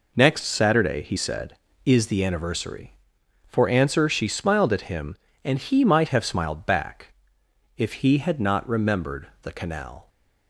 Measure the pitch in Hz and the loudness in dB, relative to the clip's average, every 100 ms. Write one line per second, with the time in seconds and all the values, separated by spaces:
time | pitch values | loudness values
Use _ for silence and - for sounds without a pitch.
0 | _ - 143 - - - 107 113 87 71 | _ 4 4 4 -8 0 4 4 2 -4
1 | - 98 - 55 - - _ _ - 123 | -6 -6 -4 -6 -8 -16 _ _ 2 2
2 | 107 98 95 85 85 85 - - - _ | 2 -2 -2 -4 -4 -6 -8 -12 -16 _
3 | _ _ _ _ _ - 104 123 139 - | _ _ _ _ _ 0 4 4 2 2
4 | 156 - 107 - 196 208 165 98 - 82 | 0 0 -4 -2 0 2 2 0 -4 -8
5 | 73 - _ _ - 131 - 269 254 156 | -8 -12 _ _ -6 -6 0 2 4 4
6 | 160 120 - 98 80 78 - 90 - - | 4 0 0 -4 -4 -6 -2 -2 -2 -14
7 | - _ _ _ _ _ _ - 110 - | -20 _ _ _ _ _ _ -6 -4 0
8 | 135 143 156 151 98 101 - 113 104 101 | 2 2 0 0 0 0 0 0 0 0
9 | 76 69 - _ - - 87 78 64 65 | -4 -10 -12 _ -14 -10 -8 -8 -10 -16
10 | _ _ _ _ | _ _ _ _